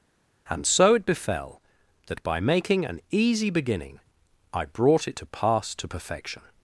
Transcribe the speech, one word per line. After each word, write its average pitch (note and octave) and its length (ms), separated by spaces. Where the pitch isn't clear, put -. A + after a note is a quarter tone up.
And - 160
so G3+ 300
it G#3+ 100
befell E2 560
that - 160
by E2 160
making F3 460
an E2+ 160
easy G#3+ 400
beginning B2 480
I E2+ 120
brought C3+ 420
it - 100
to - 80
pass - 500
to - 120
perfection. - 580